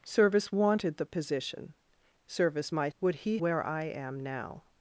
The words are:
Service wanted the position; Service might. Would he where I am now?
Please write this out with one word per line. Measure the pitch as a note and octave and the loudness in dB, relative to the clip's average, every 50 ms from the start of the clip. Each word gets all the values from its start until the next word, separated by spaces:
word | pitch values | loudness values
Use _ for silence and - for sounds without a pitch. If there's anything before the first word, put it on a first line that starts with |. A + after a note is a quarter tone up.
| - | -14
Service | - - - G#3 G3+ G3 G#3 G3+ - | 0 4 6 6 6 6 4 2 2
wanted | - G3 G#3 G#3 G#3+ G#3+ - E3+ D3+ | 2 2 4 4 4 2 0 -2 -2
the | - D3+ | -2 -6
position; | - - F3 D3 - D3+ C3 - - - - - - - _ _ _ _ _ _ _ _ _ _ | -4 -4 -6 -2 -2 -2 -2 -2 -6 -10 -10 -12 -14 -16 _ _ _ _ _ _ _ _ _ _
Service | - - - F3+ E3 D3 D3+ D3 - | -10 0 2 2 2 2 -2 -4 -2
might. | E3+ D#3 C#3+ D3 - _ | -2 -2 -2 -2 -2 _
Would | F#3 F#3 E3+ | 0 0 0
he | C#3 - G#3+ A3 A3 | 0 -2 -2 -2 0
where | E3 E3+ E3 D#3 - | 0 0 0 0 -2
I | - D#3 D#3 D#3 | -2 -4 -4 -4
am | D#3+ - C#3 C3+ C3 C3 C3+ | -4 -6 -6 -6 -6 -8 -6
now? | C3+ C3+ C3+ B2+ - E2+ - - _ _ _ _ | -6 -6 -6 -6 -6 -8 -10 -14 _ _ _ _